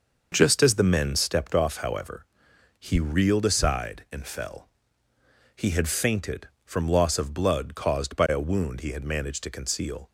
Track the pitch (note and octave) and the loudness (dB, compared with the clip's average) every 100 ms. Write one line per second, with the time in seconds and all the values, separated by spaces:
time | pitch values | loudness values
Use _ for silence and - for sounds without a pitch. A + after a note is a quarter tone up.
0 | _ _ _ - D3+ - C#3+ G#2+ F#2+ E2+ | _ _ _ 4 4 6 4 6 4 4
1 | C#2+ C2+ - E2 - F2 D#2 - B1+ G1+ | 2 -2 0 -2 0 0 0 -2 -6 -6
2 | - - _ _ _ _ _ _ - F2 | -8 -14 _ _ _ _ _ _ 0 0
3 | D2+ E2 G2 G#2 G#2 - D2+ B1+ A#1 G1+ | 2 2 4 4 2 2 0 0 -6 -12
4 | - C#2+ C2+ - G1+ G1+ - _ _ _ | -12 -12 -10 -10 -10 -12 -18 _ _ _
5 | _ _ _ _ _ - G#2+ E2 D#2 - | _ _ _ _ _ -4 0 0 0 0
6 | A#2+ G#2 - C2 - _ _ F2+ E2 F2 | 0 0 -4 -8 -12 _ _ -4 2 4
7 | E2+ - C#2+ D2 F#2+ D2 C2 - F2 C#2 | 4 0 -4 0 0 0 -4 -4 -2 0
8 | C#2 - D#2+ C#2+ D2+ G2 D#2 A#1+ D2+ C#2 | -2 0 2 2 0 0 -2 -4 -6 -6
9 | C#2 D#2 C#2+ C#2+ - - C2 - D2+ C2 | -4 -4 -4 -8 -10 -8 -6 -4 -6 -8
10 | - | -12